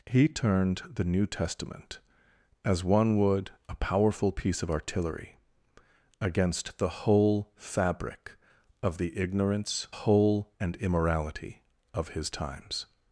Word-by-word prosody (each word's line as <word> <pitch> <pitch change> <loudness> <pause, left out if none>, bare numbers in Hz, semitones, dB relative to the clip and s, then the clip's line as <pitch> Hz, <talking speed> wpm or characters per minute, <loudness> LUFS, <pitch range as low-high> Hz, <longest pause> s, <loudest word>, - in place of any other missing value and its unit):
He 130 +5 +6
turned 95 -10 +1
the 100 - -3
New 95 +3 +1
Testament, - - -6 0.7
as 90 -2 +2
one 105 +3 +5
would 100 -1 +2 0.2
a - - -9
powerful 100 +1 +2
piece 95 -1 -2
of 85 - -3
artillery, 80 +1 -4 0.8
against 90 -1 -1
the - - +1
whole 105 0 +3
fabric 90 -4 -3 0.5
of 80 - -1
the 90 +1 -4
ignorance, 100 +2 0
whole, 105 0 +3
and 85 -3 -3
immorality 80 -4 -1 0.3
of - - -4
his - - -5
times. - - -6
95 Hz, 120 wpm, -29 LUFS, 90-105 Hz, 0.8 s, He